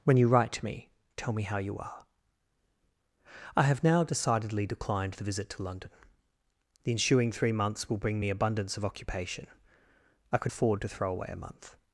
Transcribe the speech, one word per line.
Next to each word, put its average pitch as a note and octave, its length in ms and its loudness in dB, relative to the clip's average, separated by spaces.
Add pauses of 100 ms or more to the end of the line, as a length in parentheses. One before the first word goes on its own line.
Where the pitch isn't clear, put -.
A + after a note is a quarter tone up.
"When C3+ 140 6
you B2 100 8
write A#2 260 6
to - 120 -8
me, - 240 -10 (260)
tell - 160 -4
me G#2+ 120 -2
how G2+ 140 -2
you G2 200 -4
are.... - 280 -12 (1500)
I - 80 4
have C#3 200 2
now E3 200 6
decidedly A2 640 0
declined G2 480 -2
the - 100 -10
visit G2+ 280 -4
to - 120 -8
London; F#2 280 -10 (920)
the B2 80 -2
ensuing A#2 400 4
three A#2 200 0
months G#2+ 380 0
will A2 80 -2
bring G#2+ 240 -2
me G2+ 100 0
abundance G#2 480 -2
of G#2 80 -4
occupation; - 640 -8 (840)
I A#2+ 60 0
could - 140 -2
afford A2 360 0
to A2 60 -6
throw F#2+ 240 -4
away F2 180 -6
a F2+ 60 -8
month. - 400 -16 (180)